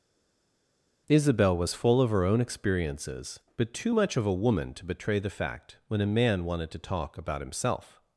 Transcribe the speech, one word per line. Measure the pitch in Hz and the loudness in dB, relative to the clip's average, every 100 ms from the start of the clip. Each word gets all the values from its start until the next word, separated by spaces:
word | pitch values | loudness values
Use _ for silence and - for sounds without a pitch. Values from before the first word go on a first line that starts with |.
| _ _ _ _ _ _ _ _ _ _ _ | _ _ _ _ _ _ _ _ _ _ _
Isabel | 151 147 113 117 | 4 4 4 4
was | 87 87 | 4 -2
full | - 120 123 | 0 2 4
of | 123 | 4
her | 104 | 4
own | 90 113 | 4 2
experiences, | 120 - 104 92 80 71 - 65 65 - _ - | 0 -2 0 0 0 -4 -10 -10 -12 -16 _ -4
but | 117 | -4
too | - 226 | -2 0
much | 226 202 | 2 2
of | - | 0
a | 104 | 0
woman | 90 117 95 64 | 0 2 0 -2
to | - | -10
betray | 87 90 - 104 | -8 -6 -2 -2
the | 98 | -4
fact | - 78 58 - - _ | -6 -6 -6 -18 -20 _
when | 107 | -2
a | 101 | 0
man | 107 120 95 | 2 2 2
wanted | 85 85 78 | -2 -4 -6
to | 85 | -10
talk | - 92 71 - | -6 -4 -4 -8
about | 85 71 | -8 -6
himself. | 67 - 123 85 - _ _ | -6 -4 -4 -4 -8 _ _